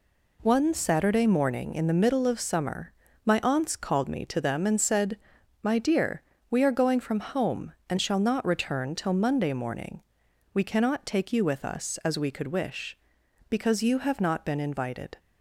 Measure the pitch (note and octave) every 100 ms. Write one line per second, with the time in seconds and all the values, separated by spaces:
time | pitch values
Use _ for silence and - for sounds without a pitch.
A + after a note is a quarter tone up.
0 | _ _ _ _ A3 B3+ D#4 D#4+ - D#3+
1 | G3 A3 A#3 F3 C#3 A#2+ C#3+ - D#3+ E3+
2 | A3+ C4 B3 A#3 - E3+ C#3 - E3+ _
3 | _ _ - G#3+ B3+ D4 D#4 - - C#3+
4 | C3+ - - E3+ D3+ C#3+ G3+ G#3+ - G#3
5 | G3+ G#3+ _ _ _ _ G#3 A#3 A#3 D#4
6 | B2+ - _ _ _ A#3+ C#4 B3 B3+ B3+
7 | - G#3+ - C#4 G#3 A2+ D#3 - - F#3
8 | - G3 G#3+ C4+ - E3+ - C#3 C3 E3
9 | G3 F#3 A3+ C#4 E3 C3 A#2+ A#2 - -
10 | _ _ _ _ _ G3 F#3+ A3 A#3+ C#4+
11 | - G3 - A#3 E3+ C3+ - - - -
12 | D#3+ D3 D3 - C3+ F3+ - - - -
13 | _ _ _ _ _ A3 A3+ G#3+ A3+ B3+
14 | C4 C4+ F3 D#3+ - D3 D3 C#3 B2+ B2+
15 | - - _ _